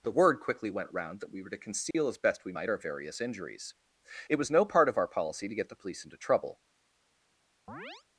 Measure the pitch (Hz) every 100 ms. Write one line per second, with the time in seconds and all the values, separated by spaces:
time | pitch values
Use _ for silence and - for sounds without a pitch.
0 | - 139 180 139 - - 107 95 87 90
1 | 82 98 - 98 92 101 - 101 - 160
2 | 139 104 110 90 95 87 92 98 82 71
3 | 73 - 120 104 76 50 - - _ _
4 | - - - 147 143 160 202 175 143 107
5 | 90 - 80 - 101 107 98 - 98 80
6 | 78 - - 127 - - _ _ _ _
7 | _ _ _ _ _ _ - 302 508 440
8 | _